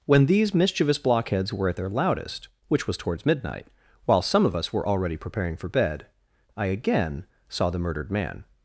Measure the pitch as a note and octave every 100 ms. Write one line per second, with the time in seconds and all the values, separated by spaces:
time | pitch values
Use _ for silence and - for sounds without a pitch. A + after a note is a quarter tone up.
0 | - C#3 C#3 G3+ G#3+ F3+ F#3+ - D3 C#3+
1 | B2+ A#2 - F#2+ F#2+ G#2 F#2+ F2+ F#2 G#2+
2 | F3+ - - - - _ _ D3+ - -
3 | - E2+ C#3+ D3+ D#2+ G1+ - _ _ _
4 | - G2 - G3+ E3 E2+ - G#2 - G2
5 | F#2 D#2+ F2 G2+ F2 D#2+ F#2 C3 F#2+ D2+
6 | - _ _ _ _ - G2 G2+ A3 F3+
7 | E2 C#2 - _ _ - F2+ F2 E2+ D2+
8 | D2+ G2+ F2 E2 - _